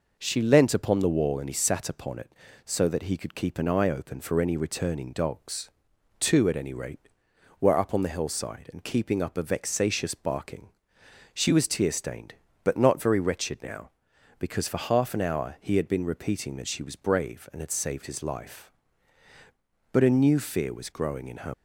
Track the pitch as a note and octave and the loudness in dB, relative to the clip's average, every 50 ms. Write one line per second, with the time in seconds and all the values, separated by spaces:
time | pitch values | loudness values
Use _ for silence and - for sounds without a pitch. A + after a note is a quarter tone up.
0 | _ _ _ _ - - - B2 A2+ A2+ B2+ D3+ C#3 A#2+ - G2+ - - G2+ G2 | _ _ _ _ -6 -2 0 0 4 8 8 8 8 6 2 0 2 2 2 2
1 | F#2+ F2 E2 D#2+ D2+ D2 C#2 C#2 C#2 C2+ C2+ - - - G2 F2 - - D2 - | 4 2 2 2 2 0 0 -2 -4 -6 -4 -2 0 0 0 -2 -4 -8 -10 -8
2 | - C#2+ B1 A#1 A#1 _ _ _ - - - - _ - - - F#2 E2+ E2 D#2+ | -8 -10 -8 -8 -12 _ _ _ -20 -20 -20 -20 _ -8 0 2 2 2 2 -2
3 | E2 F#2+ F#2+ - - D#2+ - - - F2+ - - E2 F2 F2 F#2+ G2+ F#2+ D2 C2+ | -2 -2 -4 -4 -4 -10 -6 -2 -4 -2 -2 0 0 2 2 2 2 2 0 -2
4 | C2 - C2 C2 - - E2 E2 E2+ F2 E2 D#2 D#2 D#2 - - F#2 F2 E2 C#2+ | -6 -10 -12 -12 -4 0 0 2 2 2 0 -2 -2 -4 -4 -2 -2 -2 -2 -4
5 | C2 B1+ C2 - E2+ D#2 B1+ - _ - - - - - _ _ _ _ _ _ | -6 -8 -4 -2 -2 -2 -2 -8 _ -10 -10 -10 -10 -12 _ _ _ _ _ _
6 | _ _ _ _ - - - D3+ A2+ F2+ D#2 D2+ C2+ C2+ C2 B1 B1 C2 C2+ _ | _ _ _ _ 0 4 4 6 6 4 2 0 -4 -8 -8 -8 -8 -10 -10 _
7 | _ _ _ _ _ _ _ _ _ _ - _ - G2 D#2+ D#2+ G2+ - - G2 | _ _ _ _ _ _ _ _ _ _ -6 _ 4 4 6 4 2 0 0 0
8 | F#2+ E2+ D#2 F2 D#2+ D2+ - - - A1+ G#1+ - - - - E2+ _ - - A#2+ | 0 -2 -2 -4 -4 -4 -4 -6 -6 -8 -10 -12 -16 -16 -16 -14 _ -2 -2 -2
9 | A2 - G#2+ G2 F2+ D#2+ _ F2+ E2 - F#2+ - - - - - G2+ G#2+ G#2+ - | 0 0 0 0 0 -2 _ -6 -2 -2 -2 -2 -2 -6 -2 0 0 0 0 -2
10 | - E2 - _ _ D#2+ C#2 C#2+ - - - - - - _ _ _ _ _ _ | -4 -6 -8 _ _ -4 -4 -4 -6 -10 -16 -16 -18 -20 _ _ _ _ _ _
11 | - - - - - - _ - - E3+ E3+ D#3+ - - - - G#2 E2 - - | -20 -20 -20 -20 -20 -16 _ -2 2 4 4 4 4 2 0 0 2 0 0 -2
12 | - D2 B1 A1+ A1 - - _ _ _ _ _ _ G2 - - A#2+ C3 - - | -6 -8 -10 -10 -14 -18 -20 _ _ _ _ _ _ 0 2 6 6 6 4 4
13 | - A#2 A2 G2+ F2 F2+ E2+ - - - C#2+ - C2 B1+ G#1+ G#1 A1+ - _ _ | 2 2 2 2 2 0 -2 -2 -4 -6 -6 -10 -10 -12 -12 -12 -14 -18 _ _
14 | _ _ _ _ _ _ _ _ - - - G#2 F2 - - E2 - - A#2 A#2+ | _ _ _ _ _ _ _ _ -8 -4 -2 -4 -2 -2 -4 -6 0 2 2 2
15 | B2+ - - G#2+ F#2+ E2+ D#2+ D2+ B1 C2+ D#2 _ - - G2+ G2 E2+ - G2 F#2 | 2 0 -2 -2 -2 -2 -2 -2 -4 -6 -10 _ -4 0 2 2 2 2 -2 -2
16 | F2+ E2+ E2 _ - - G#2 - - C#2+ C#2 C2 B1 - - - D2 C2+ D2 _ | 0 -4 -4 _ -2 -4 -4 -4 -4 -10 -10 -8 -8 -8 -8 -8 -10 -12 -12 _
17 | - G2 F#2+ F#2 D#2 - - - - - - D#2 D#2+ - - - - - C#2 C#2 | 0 0 0 0 0 -4 -10 -14 -18 -16 -12 -12 -10 -6 -6 -6 -4 -4 -6 -8
18 | - - C2+ - - - C#2 A#1 B1 - - - - _ _ _ _ _ _ _ | -8 -10 -10 -6 -6 -6 -6 -8 -10 -14 -18 -20 -20 _ _ _ _ _ _ _
19 | _ _ _ _ _ - - - - _ _ _ _ _ _ _ _ _ - C3 | _ _ _ _ _ -20 -20 -20 -20 _ _ _ _ _ _ _ _ _ 4 6
20 | C3 B2+ B2+ C3 C3+ C#3+ D3+ D3 - - - F#2 D2 C2 A#1+ A1+ - - _ - | 6 6 6 6 6 6 4 2 0 -2 -4 -4 -4 -4 -6 -10 -12 -14 _ -4
21 | D#2+ D2+ C#2 C2 C2 B1+ A#1+ A#1 - E2 C2 _ | -4 -4 -4 -6 -10 -12 -14 -10 -10 -10 -8 _